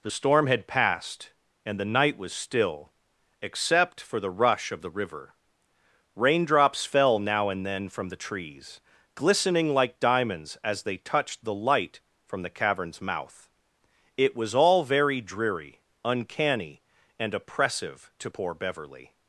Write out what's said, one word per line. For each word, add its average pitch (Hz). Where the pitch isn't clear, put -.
The 107
storm 143
had 123
passed -
and 104
the 101
night 131
was 92
still, 85
except 170
for 113
the 95
rush 107
of 85
the 92
river; 80
raindrops 147
fell 139
now 104
and 95
then 98
from 95
the 87
trees, 78
glistening 165
like 131
diamonds 120
as 107
they 98
touched -
the 107
light 110
from 95
the 87
cavern's 95
mouth. 85
It 135
was 113
all 170
very 139
dreary, 98
uncanny 120
and 107
oppressive 98
to -
poor 90
Beverly. 76